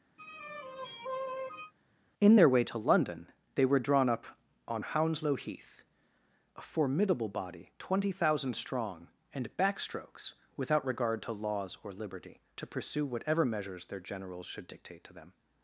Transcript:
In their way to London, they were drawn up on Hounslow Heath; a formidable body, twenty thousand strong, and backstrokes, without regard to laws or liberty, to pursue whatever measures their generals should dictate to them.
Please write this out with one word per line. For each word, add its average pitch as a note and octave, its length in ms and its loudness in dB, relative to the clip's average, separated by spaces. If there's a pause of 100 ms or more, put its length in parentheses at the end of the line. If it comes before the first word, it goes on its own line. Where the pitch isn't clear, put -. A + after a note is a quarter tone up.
(2250)
In A3 160 10
their E3+ 120 10
way B2 160 4
to - 140 -6
London, G#2+ 480 2 (300)
they C3+ 80 6
were C3 160 4
drawn C3+ 280 4
up A#2 160 0 (440)
on A2+ 140 -2
Hounslow D#3 520 0
Heath; - 480 -10 (720)
a - 60 -14
formidable D3 640 2
body, F2+ 500 -6
twenty G3 360 0
thousand D3+ 420 2
strong, G2 540 -4 (240)
and B2+ 240 -6
backstrokes, - 800 -4 (200)
without C#3+ 300 2
regard A#2 380 0
to A#2 100 -4
laws G#2 500 -2
or G#2 100 -6
liberty, F#2+ 480 -10 (140)
to - 120 -8
pursue - 380 -2
whatever D3 400 2
measures G2 420 -2
their G2 120 -6
generals F#2 480 -8
should - 220 -10
dictate - 340 -14
to - 100 -18
them. F2 200 -16 (320)